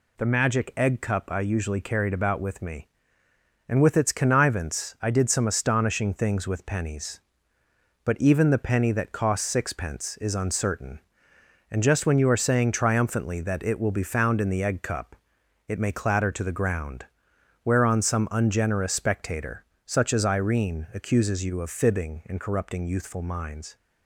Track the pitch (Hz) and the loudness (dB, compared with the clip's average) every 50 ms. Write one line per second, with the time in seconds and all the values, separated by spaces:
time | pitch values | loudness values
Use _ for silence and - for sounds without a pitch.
0 | _ _ _ - 113 117 123 123 131 131 120 131 113 - _ - 127 135 131 113 | _ _ _ -2 0 2 2 2 2 2 2 0 -2 -2 _ 0 0 2 0 -2
1 | - - 107 98 - - 87 98 101 101 107 113 101 101 101 98 - - 117 107 | -2 -2 -2 -2 -2 -4 -4 -2 0 0 0 0 0 0 -2 -4 -2 -2 -2 0
2 | 104 101 98 90 104 101 101 - 95 98 92 - 92 87 78 73 - _ _ _ | 0 0 0 0 0 -2 -2 -2 -4 -6 -6 -6 -10 -10 -10 -12 -14 _ _ _
3 | _ _ _ _ _ _ _ _ _ _ _ _ _ - 117 131 147 156 - 160 | _ _ _ _ _ _ _ _ _ _ _ _ _ 0 4 4 4 6 4 4
4 | 139 - - - 143 127 131 135 143 143 113 98 82 78 - - - - - _ | 0 0 -2 0 2 4 6 6 4 4 2 0 -4 -4 -6 -8 -8 -10 -10 _
5 | - 113 117 131 127 120 - 135 120 107 - - - 123 110 113 113 110 - - | -4 0 2 2 2 2 2 0 0 0 0 0 0 2 2 2 2 0 0 0
6 | 110 101 95 - 117 107 101 95 - 95 92 90 - - 101 92 82 78 76 73 | -2 -2 0 0 0 0 0 -2 -2 -4 -6 -6 -4 -6 -6 -4 -4 -6 -8 -10
7 | - - - - _ _ _ _ _ _ _ _ _ _ _ _ _ _ _ _ | -10 -12 -12 -16 _ _ _ _ _ _ _ _ _ _ _ _ _ _ _ _
8 | _ 117 113 - 127 143 147 143 160 151 139 123 - - 123 120 120 117 107 107 | _ -2 0 4 4 4 6 6 6 4 4 2 2 0 2 2 2 2 0 0
9 | 87 - - - 117 107 104 92 - - - 127 - - - - 92 80 69 - | -4 -6 -4 -2 0 0 0 0 -2 -2 -2 -2 -2 -2 -6 -6 -6 -6 -6 -8
10 | - - - - - 104 98 98 95 95 - - - 101 85 - 65 67 67 - | -8 -10 -8 -6 -4 -4 -2 -2 -2 -2 -2 0 0 -2 -2 -2 -8 -14 -14 -16
11 | _ _ _ _ _ _ _ _ _ _ _ _ _ _ 107 107 107 135 151 147 | _ _ _ _ _ _ _ _ _ _ _ _ _ _ -4 2 4 4 2 4
12 | - 156 143 139 135 131 123 113 - - 131 123 120 120 107 - 123 113 113 117 | 2 2 4 4 4 4 4 2 2 2 2 2 2 2 0 2 2 2 4 4
13 | 120 120 - 120 62 76 90 85 82 98 92 87 - 104 113 78 113 107 98 104 | 2 0 -2 -6 -4 -4 -6 -6 -4 -4 -6 -4 -2 -4 -2 0 -2 -2 0 -2
14 | 92 - - 120 117 117 117 107 104 98 95 92 98 104 98 87 - - 85 65 | -4 -2 0 0 2 2 2 0 0 0 0 0 0 -2 -4 -4 -6 -6 -6 -6
15 | - _ - _ _ _ _ _ _ _ _ _ _ - 107 - 107 101 - - | -8 _ -20 _ _ _ _ _ _ _ _ _ _ -6 -4 -2 -2 -2 -2 -2
16 | - 113 101 104 104 101 - - 92 92 87 - 98 92 87 82 76 71 65 64 | -2 0 2 2 0 0 -2 -2 -4 -4 -2 0 0 0 0 -2 -6 -8 -10 -14
17 | - _ _ _ _ _ _ _ _ _ _ _ _ 117 120 120 123 117 113 110 | -16 _ _ _ _ _ _ _ _ _ _ _ _ 2 4 4 4 4 4 2
18 | 107 - - 110 107 - 101 113 117 110 98 110 110 110 107 101 95 95 - - | 2 0 0 0 0 0 0 0 0 2 2 2 2 2 0 0 -2 -2 -4 -2
19 | _ 107 98 - - - 85 78 73 64 58 - _ _ _ _ _ - - 135 | _ -2 -2 -2 -4 -8 -8 -8 -8 -10 -12 -14 _ _ _ _ _ -2 0 0
20 | 120 - 127 113 104 104 98 98 98 104 117 120 107 92 82 80 80 - - 98 | 2 2 2 0 2 2 2 2 0 0 0 0 0 0 -2 -6 -8 -8 -12 -12
21 | - - 123 120 107 104 98 90 92 92 90 90 85 85 - - - 117 101 98 | -2 2 4 4 4 2 0 -2 -2 -4 -4 -4 -6 -6 -4 2 2 2 2 2
22 | 82 78 78 78 - - 92 95 - - 101 98 90 - - 90 87 87 92 98 | -4 -4 -8 -12 -10 -8 -8 -6 -4 -2 -2 -2 -2 -4 -6 -4 -2 -2 -2 -4
23 | - - - 90 85 87 87 87 82 78 73 76 80 - - _ _ _ _ _ | -4 -6 -8 -6 -6 -4 -6 -6 -6 -8 -10 -12 -14 -16 -18 _ _ _ _ _
24 | _ | _